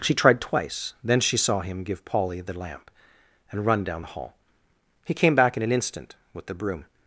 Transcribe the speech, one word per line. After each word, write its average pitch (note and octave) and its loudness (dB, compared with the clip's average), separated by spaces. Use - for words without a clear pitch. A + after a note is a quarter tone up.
She - 2
tried B2 6
twice, - -4
then A#2+ 4
she A#2+ 0
saw G2+ 0
him F#2 -6
give F#2 -6
Polly F2+ -2
the F2+ -8
lamp, F2 -12
and G#2 -2
run G#2+ 2
down E2+ -6
the - -12
hall. B1+ -12
He E3 -4
came D#3+ 4
back B2+ 4
in A2 -2
an A2+ 0
instant - -4
with - -12
the G2 -8
broom. F2+ -6